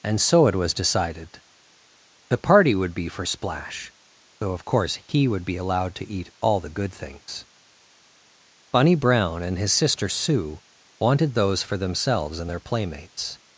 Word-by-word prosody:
And 105 +1 -1
so 165 +5 +6
it 100 - +1
was 85 -4 0
decided. 80 -1 -2 0.9
The - - +2
party 200 - +6
would 95 -3 -2
be 85 -1 -5
for - - -8
Splash, - - -6 0.5
though 100 -4 -3
of 90 - -10
course - - 0
he 140 -2 +2
would 95 -7 -3
be 90 -1 -4
allowed 90 0 -3
to - - -9
eat 95 -5 -9
all 110 -3 +2
the 75 - -12
good 100 +4 -6
things. - - -12 1.3
Bunny 155 +8 +6
Brown 115 - +1
and 90 +1 -4
his 100 0 +2
sister - - +3
Sue 75 0 -1 0.4
wanted 140 +6 +2
those 100 -5 +1
for - - -4
themselves 85 -4 -2
and 85 +1 -7
their 85 0 -6
playmates. 90 -12 -6
95 Hz, 165 wpm, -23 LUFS, 85-115 Hz, 1.3 s, so